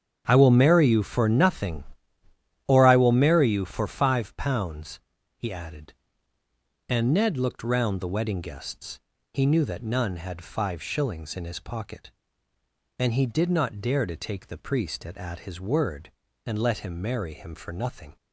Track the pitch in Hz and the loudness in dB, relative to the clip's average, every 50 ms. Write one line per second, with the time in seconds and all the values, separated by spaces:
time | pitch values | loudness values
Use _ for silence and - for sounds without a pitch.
0 | _ _ _ _ _ - 123 135 139 131 123 123 131 151 175 175 156 123 113 110 | _ _ _ _ _ 2 6 6 8 8 8 8 8 8 6 6 6 6 4 2
1 | 101 - - 123 117 110 110 127 175 185 - - 107 90 80 - - - - _ | 0 -2 0 0 2 2 4 4 4 2 2 -2 -6 -6 -6 -8 -10 -14 -18 _
2 | _ _ _ _ _ - _ _ _ _ _ _ _ - 135 131 131 127 127 127 | _ _ _ _ _ -20 _ _ _ _ _ _ _ 4 6 8 8 8 8 8
3 | 127 123 120 123 139 151 170 170 143 117 104 101 95 - - - 110 98 - - | 6 6 6 4 4 4 4 4 4 2 2 0 -2 -4 -4 -4 -4 -4 -2 -2
4 | 139 135 131 123 110 - _ - - 143 135 117 98 85 80 82 80 - - - | 0 0 0 -2 -4 -6 _ -6 -4 -2 -2 -2 -2 -4 -6 -10 -12 -14 -16 -18
5 | _ _ _ _ _ _ _ _ - 113 95 87 87 80 78 78 76 - _ _ | _ _ _ _ _ _ _ _ -8 -8 -6 -8 -10 -12 -12 -14 -16 -18 _ _
6 | _ _ _ _ _ _ _ _ _ _ _ _ _ _ _ _ _ - 127 117 | _ _ _ _ _ _ _ _ _ _ _ _ _ _ _ _ _ -4 -2 0
7 | 113 120 151 190 226 220 160 127 127 123 - - - 117 123 123 120 107 98 92 | 2 2 2 2 2 0 0 0 -2 -2 -4 -4 -4 -2 0 0 2 0 0 -2
8 | 95 87 90 107 113 110 98 92 82 82 71 67 - - - _ - - - - | -4 -2 -2 -2 -2 -2 -4 -4 -6 -8 -12 -10 -12 -14 -14 _ -16 -18 -18 -18
9 | _ _ _ _ _ _ _ - 135 139 151 165 151 107 90 - 95 107 117 127 | _ _ _ _ _ _ _ 0 2 2 2 2 2 0 -4 -6 -4 -4 -2 -2
10 | 123 101 92 85 82 92 87 82 - - - - 104 95 87 80 - - - - | -2 -2 -4 -6 -6 -8 -10 -10 -12 -8 -4 -4 -2 -2 -4 -8 -8 -6 -4 -2
11 | 147 123 90 80 78 - - 92 85 85 85 - _ - 123 113 107 - - - | -2 -2 -4 -8 -10 -10 -8 -8 -8 -8 -8 -10 _ -8 -8 -8 -8 -10 -12 -16
12 | _ - _ _ _ _ _ _ _ _ _ _ _ _ _ _ _ _ _ - | _ -20 _ _ _ _ _ _ _ _ _ _ _ _ _ _ _ _ _ -2
13 | 127 123 117 135 135 120 107 151 175 170 175 185 135 101 104 104 98 117 135 143 | -2 0 2 0 0 0 0 0 0 2 2 0 0 -2 -4 -6 -4 -2 0 0
14 | 117 90 82 - - - 104 95 - _ - - - - 139 131 98 80 - - | -2 -2 -4 -8 -6 -8 -8 -8 -8 _ -14 -14 -6 -2 -2 -2 -2 -4 -6 -10
15 | - - - - 92 85 85 87 - 98 87 82 92 101 131 160 147 92 76 71 | -10 -12 -12 -10 -10 -10 -10 -10 -10 -12 -10 -8 -6 -2 -2 0 -2 -2 -4 -10
16 | 80 - _ _ _ _ _ _ _ - 110 107 113 120 - - - 95 85 85 | -14 -20 _ _ _ _ _ _ _ -6 -4 -2 0 -2 -2 -2 -6 -8 -6 -6
17 | 90 113 127 117 95 80 80 - - 90 80 76 - - 85 90 117 127 - - | -4 -4 -4 -4 -6 -6 -8 -12 -12 -14 -14 -12 -12 -10 -6 -6 -6 -6 -6 -10
18 | 85 73 71 _ _ _ | -18 -20 -20 _ _ _